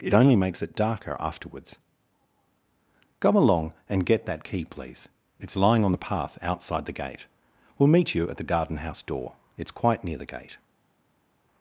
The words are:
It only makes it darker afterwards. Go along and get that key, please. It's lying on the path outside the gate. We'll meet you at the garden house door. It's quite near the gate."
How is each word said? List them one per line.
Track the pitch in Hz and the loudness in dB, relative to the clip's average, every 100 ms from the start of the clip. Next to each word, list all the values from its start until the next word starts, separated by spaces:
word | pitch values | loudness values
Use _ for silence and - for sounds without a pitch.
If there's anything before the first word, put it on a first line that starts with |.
It | 107 | 4
only | 104 135 | 6 8
makes | 113 92 90 | 6 2 -2
it | 85 | -8
darker | - 107 110 - 69 | -2 -2 -2 -8 -6
afterwards. | 80 - 82 67 - - _ _ _ _ _ _ _ _ _ _ _ _ _ _ | -6 -8 -14 -14 -18 -20 _ _ _ _ _ _ _ _ _ _ _ _ _ _
Go | 196 | 2
along | 202 131 87 80 - - | 6 6 4 0 -10 -4
and | 98 | -2
get | 85 110 | 2 0
that | - 80 | 0 -8
key, | - 95 | -6 -8
please. | 80 - 64 - - _ _ _ | -8 -12 -14 -16 -20 _ _ _
It's | 92 | -10
lying | 98 98 113 | 2 4 4
on | 101 | 2
the | 90 | 0
path | - 95 69 - | -2 -6 -6 -8
outside | 87 90 - 78 76 | -6 -6 -6 -6 -6
the | |
gate. | 78 69 60 - _ _ _ _ _ | -10 -10 -12 -20 _ _ _ _ _
We'll | 139 | 4
meet | 170 170 | 4 2
you | 85 82 | -2 -4
at | - | -6
the | |
garden | 80 85 80 78 | -4 -2 -2 -6
house | 80 76 | -8 -10
door. | - 71 62 - _ - | -8 -8 -8 -14 _ -14
It's | - | -14
quite | - 120 113 | -2 0 0
near | 90 76 | -4 -8
the | 71 | -10
gate." | 64 - - _ _ _ _ _ _ _ _ _ _ | -14 -16 -20 _ _ _ _ _ _ _ _ _ _